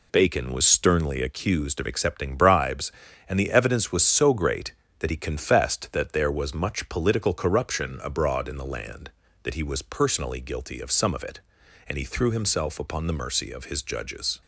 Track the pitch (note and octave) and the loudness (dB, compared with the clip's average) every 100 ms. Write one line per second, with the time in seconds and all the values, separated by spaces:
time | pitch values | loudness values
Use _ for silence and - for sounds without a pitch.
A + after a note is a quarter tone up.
0 | _ F#2 F#2 - B1+ B1+ - - F#2 F2 | _ 2 4 2 -4 2 4 6 6 4
1 | D2+ C2+ C2 - G#2 E2 C#2 - B1 - | 2 -2 -4 -2 0 0 -2 -4 -6 -2
2 | - - C#2 C2+ F#2 F2+ C2+ C2+ - - | -4 -2 -8 6 8 8 4 -4 -8 -10
3 | - - - F#2+ G2+ A#2+ B2 B2 - F2 | -20 -20 -4 0 4 4 4 0 0 0
4 | - - D3 A2+ D2+ - - - _ _ | 2 4 4 4 0 0 -8 -14 _ _
5 | - D#2 - D2 - G#2 B1 - - - | -4 -4 -4 -6 4 4 4 -4 -4 -4
6 | C#2+ D#2 D2 D2 D2 D#2+ F2 - - - | -2 0 0 0 -4 -2 -4 -4 -6 0
7 | E2+ A2 G2+ F2+ - G#2+ C3 - C2+ C2 | 2 2 0 0 2 2 0 -4 -6 -6
8 | C#2+ C#2+ D2+ C2 C2 C2+ C2+ B1+ A1 G1+ | -6 0 0 0 -4 -8 -8 -8 -10 -14
9 | - _ _ _ - D#2+ D2 C2+ - - | -16 _ _ _ -8 -4 -4 -6 -8 -2
10 | C#3 - B1+ B1+ B1+ B1+ B1+ B1 A#1+ - | 0 0 -4 -8 -6 -8 -8 -12 -4 0
11 | G#2+ D2+ - - _ _ - - - C#2+ | 0 -2 -8 -14 _ _ -20 -20 -8 -8
12 | C2 - B2 A2+ G#2 - D2+ - - D#2 | -6 0 0 0 -2 -2 -2 -6 -6 -4
13 | E2 D#2 A#1+ - G#1+ B1 - - - A#1 | -2 -2 -4 -4 -6 -12 -8 -8 -6 -8
14 | - G1+ - - | -8 -6 -6 -6